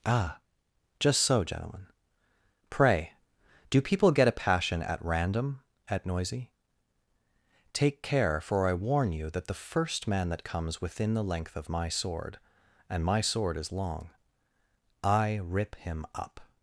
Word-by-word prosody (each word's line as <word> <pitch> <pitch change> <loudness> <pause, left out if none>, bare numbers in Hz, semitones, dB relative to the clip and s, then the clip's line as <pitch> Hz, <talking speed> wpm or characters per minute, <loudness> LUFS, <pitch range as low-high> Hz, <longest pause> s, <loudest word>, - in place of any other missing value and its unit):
"Ah! 110 -10 +1 0.6
just 145 -1 +6
so, 125 -6 +5
gentlemen! 95 +3 -9 0.8
pray, 80 +1 +4 0.6
do 135 - +6
people 195 +3 +5
get 130 -4 +7
a - - -2
passion 90 -1 +2
at 80 +1 -5
random 100 +12 -1 0.3
at 95 -5 -3
Noisy? 90 +7 -4 1.2
Take 145 0 +2
care, 120 - +2
for 95 +3 0
I 90 -1 +2
warn 120 +4 +1
you 80 -1 -6
that 90 +3 -6
the - - -2
first 165 - -2
man 95 -4 0
that 85 - -6
comes 80 -1 -5
within 105 +5 -2
the 110 - 0
length 85 -4 -5
of - - -9
my 85 0 -3
sword, 85 - -4 0.5
and 90 -3 -3
my 100 +6 +2
sword 105 -7 +1
is 80 +2 -7
long, 95 -4 -6 0.9
I 105 +1 +3
rip 95 +4 -3
him 80 -3 -8
up." - - -9
95 Hz, 150 wpm, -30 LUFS, 85-115 Hz, 1.2 s, get